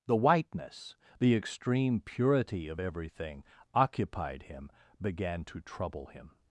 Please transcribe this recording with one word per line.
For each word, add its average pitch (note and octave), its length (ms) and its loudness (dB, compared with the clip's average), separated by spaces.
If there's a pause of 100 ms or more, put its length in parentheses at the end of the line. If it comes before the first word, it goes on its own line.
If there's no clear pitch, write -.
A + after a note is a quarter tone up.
The B2 80 4
whiteness, - 800 0 (240)
the B2 160 8
extreme B2 640 0
purity B2 680 0
of D#2+ 140 -6
everything D#2+ 640 -6 (300)
occupied F2 720 0
him C#2 260 -14 (320)
began F2 440 -4
to - 140 -12
trouble D#2 480 -8
him. - 260 -20 (180)